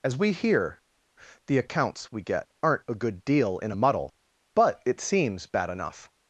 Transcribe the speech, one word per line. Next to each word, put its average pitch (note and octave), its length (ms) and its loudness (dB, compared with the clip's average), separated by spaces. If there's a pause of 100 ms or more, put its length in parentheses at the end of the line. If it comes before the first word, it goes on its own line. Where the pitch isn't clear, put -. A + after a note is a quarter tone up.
as C3 140 0
we G#3 140 2
hear. C#3 480 0 (680)
The C#3 120 4
accounts - 520 -2
we G#2+ 120 -8
get F2 240 -2 (160)
aren't D3+ 240 2
a A#2+ 80 -4
good G2+ 300 -6
deal A#2+ 340 2
in G#2+ 160 -6
a F#2+ 40 -6
muddle, G#2 360 0 (440)
but A3 320 4
it B2 140 0
seems B2+ 460 0
bad F2+ 240 -2
enough. F2+ 400 -10 (200)